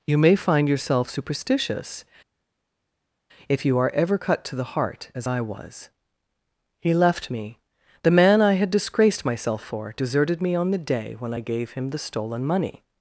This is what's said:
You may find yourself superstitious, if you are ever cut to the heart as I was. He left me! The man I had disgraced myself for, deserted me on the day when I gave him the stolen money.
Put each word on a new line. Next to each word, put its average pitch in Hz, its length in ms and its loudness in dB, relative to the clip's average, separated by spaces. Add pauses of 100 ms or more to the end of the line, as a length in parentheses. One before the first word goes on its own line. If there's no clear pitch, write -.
You 147 100 2
may 160 180 8
find 151 320 2
yourself 135 420 0
superstitious, - 960 -4 (1400)
if 139 160 0
you 131 140 2
are 127 120 2
ever 175 280 0
cut - 260 -2
to - 120 -10
the 123 200 -6
heart - 380 -4
as 127 140 -6
I 123 160 -2
was. 98 480 -12 (920)
He 170 140 0
left 175 360 2
me! 110 280 -10 (460)
The 165 60 6
man 185 300 8
I 202 140 6
had 190 160 0
disgraced 208 540 2
myself 117 380 -2
for, 107 360 -10
deserted 143 420 0
me 180 140 -2
on 175 160 0
the 196 80 -2
day 113 400 -4
when 117 160 -6
I 117 80 -6
gave 117 320 -6
him 131 180 -6
the 151 80 -8
stolen 117 480 -6
money. 160 380 -4 (160)